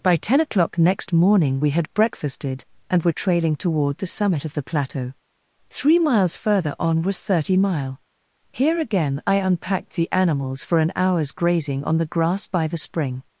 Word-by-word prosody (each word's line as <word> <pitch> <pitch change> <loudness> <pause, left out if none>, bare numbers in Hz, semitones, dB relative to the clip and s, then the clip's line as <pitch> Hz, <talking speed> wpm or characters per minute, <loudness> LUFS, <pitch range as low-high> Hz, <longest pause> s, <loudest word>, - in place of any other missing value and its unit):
By 180 -2 +4
ten 255 - +2
o'clock 185 - 0
next 180 +2 +2
morning 165 -6 +4
we 150 +1 +2
had 155 +2 -2
breakfasted, 145 - -1 0.2
and 180 -3 +2
were 170 - +3
trailing 165 -2 0
toward 145 -3 -1
the 190 - -3
summit 175 -5 +1
of 155 - -8
the 145 - -3
plateau. 130 -3 -4 0.6
Three 315 +5 +3
miles 220 - +2
further 195 -9 0
on 165 -1 +1
was 195 +1 0
Thirty 185 -3 0
Mile. 150 -9 0 0.5
Here 315 +6 +1
again 165 - -1
I 195 - +4
unpacked 190 -1 -1
the 165 -1 -1
animals 140 -7 0
for 170 - +1
an 160 +1 +1
hour's 175 -6 +1
grazing 160 -6 -1
on 160 +2 0
the 165 - -1
grass 170 +5 -1
by 165 -4 -1
the 165 +1 -2
spring. 135 -5 -3
170 Hz, 180 wpm, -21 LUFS, 150-190 Hz, 0.6 s, By